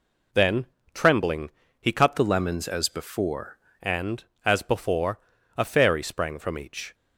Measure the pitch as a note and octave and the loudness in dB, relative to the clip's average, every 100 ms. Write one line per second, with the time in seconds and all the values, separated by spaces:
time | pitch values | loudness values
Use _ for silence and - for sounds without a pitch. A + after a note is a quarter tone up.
0 | _ _ _ G#2 F#2+ A2+ B2+ _ _ - | _ _ _ 2 4 2 -4 _ _ 2
1 | E3 B2+ F2 D#2 D2 _ _ _ C3+ - | 4 4 0 -4 -8 _ _ _ -4 2
2 | C#3 - A2 F#2+ F2+ E2+ - F2 - E2 | 2 4 2 2 0 -2 -4 -4 -4 -6
3 | - - F2+ C#2+ - - _ _ G2 F2 | -8 -4 -4 -4 -12 -20 _ _ -6 -4
4 | G2 A2+ _ _ G#2+ G2+ - A2 - E2+ | -4 -8 _ _ 0 0 0 -4 0 -2
5 | F2+ G#2+ _ _ _ - A2+ D#3 A#2+ D#2+ | -2 -6 _ _ _ -6 -2 2 4 2
6 | - - D#2+ D2+ - D#2 C#2 - - _ | -4 -6 -6 -6 -8 -8 -10 -14 -16 _
7 | _ | _